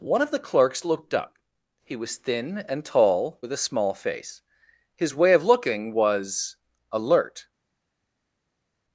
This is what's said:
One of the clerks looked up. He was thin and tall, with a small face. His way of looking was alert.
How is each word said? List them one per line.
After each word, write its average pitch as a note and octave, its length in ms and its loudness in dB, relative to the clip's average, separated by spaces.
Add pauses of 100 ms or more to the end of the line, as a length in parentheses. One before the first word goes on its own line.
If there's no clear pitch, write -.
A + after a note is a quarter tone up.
One G#3 220 0
of D4 80 -4
the G3 80 -4
clerks - 440 2
looked D#3+ 300 -4
up. - 240 -4 (460)
He - 120 -10
was A2+ 220 -8
thin B2+ 400 -6
and C#3 260 -8
tall, G#2+ 560 2
with A#2+ 100 -14
a C#3 60 -4
small G#2 380 -2
face. - 480 -10 (520)
His D3 200 -4
way F3 180 4
of D#3+ 100 6
looking A#2+ 520 0
was G#2 640 0 (340)
alert. A2+ 560 0 (1500)